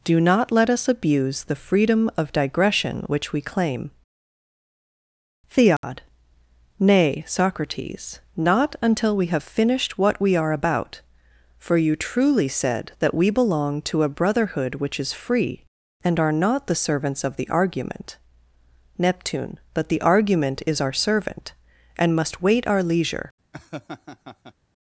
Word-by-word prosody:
Do 165 -1 +3
not 185 +9 +3
let 225 +1 +4
us 245 +2 +1
abuse 145 - 0
the 150 - -4
freedom 220 +9 +2
of 160 -3 -2
digression 170 +8 +1
which 145 0 -3
we 150 - -3
claim. 145 - -4 1.6
Theod, - - +3 0.8
Nay, 185 -7 +4
Socrates, 185 -5 -4 0.2
not 190 - +2
until 220 -2 +2
we 185 -3 0
have 160 -4 -2
finished 235 0 0
what 205 +2 +2
we 195 -2 +3
are 160 -2 0
about; 155 +1 -2 0.6
for 170 - 0
you 155 -2 +2
truly 250 - +1
said 130 -3 -3
that - - +1
we 175 +6 +3
belong 155 - 0
to 160 - -1
a 150 - +2
brotherhood 170 - -1
which 140 +1 -5
is 135 -1 -3
free, 245 0 -3 0.4
and 175 -2 +1
are 155 -1 +2
not 210 - 0
the 175 - -1
servants 145 -4 -2
of 135 -2 -3
the 130 - -6
argument; 170 -6 -3 0.8
neptune 180 0 -2 0.2
but 160 -1 -3
the 160 - -1
argument 170 -7 +2
is 155 -2 -1
our 135 -1 -2
servant, 210 +7 -1 0.4
and 170 -1 +2
must 160 +2 -2
wait 220 +6 +3
our 200 -2 +2
leisure. 170 -3 -2
170 Hz, 140 wpm, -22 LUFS, 150-205 Hz, 1.6 s, let